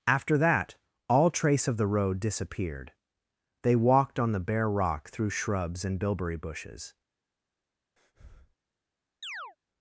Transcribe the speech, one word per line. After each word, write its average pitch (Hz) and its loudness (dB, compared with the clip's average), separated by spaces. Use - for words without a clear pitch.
After 139 2
that, 147 2
all 147 6
trace 147 2
of 123 -2
the 110 2
road 98 0
disappeared; 87 -6
they 123 4
walked 127 4
on 117 0
the 101 0
bare 110 -2
rock 90 -2
through 110 -2
shrubs 90 -4
and 95 -2
bilberry 87 -2
bushes. 78 -14